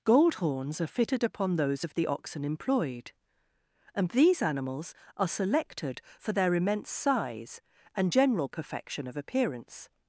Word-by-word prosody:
Gold 295 Hz, +9 st, +7 dB
horns 150 Hz, -1 st, -2 dB
are 165 Hz, -, 0 dB
fitted 245 Hz, -, 0 dB
upon 195 Hz, -6 st, 0 dB
those 140 Hz, 0 st, 0 dB
of 165 Hz, -, -5 dB
the 165 Hz, -1 st, 0 dB
oxen 145 Hz, +1 st, -4 dB
employed, 155 Hz, -, -1 dB, 0.8 s
and 190 Hz, -3 st, +1 dB
these 315 Hz, -, +5 dB
animals 140 Hz, +2 st, -2 dB, 0.2 s
are 195 Hz, -, +2 dB
selected 190 Hz, -, -1 dB, 0.2 s
for 215 Hz, -, -3 dB
their 185 Hz, -3 st, +3 dB
immense 200 Hz, +4 st, 0 dB
size 160 Hz, -, -1 dB, 0.3 s
and 190 Hz, -3 st, +1 dB
general 255 Hz, -, +4 dB
perfection 145 Hz, -3 st, -7 dB
of 125 Hz, -, -10 dB
appearance. 145 Hz, -, -3 dB
175 Hz, 145 wpm, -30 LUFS, 145-230 Hz, 0.8 s, Gold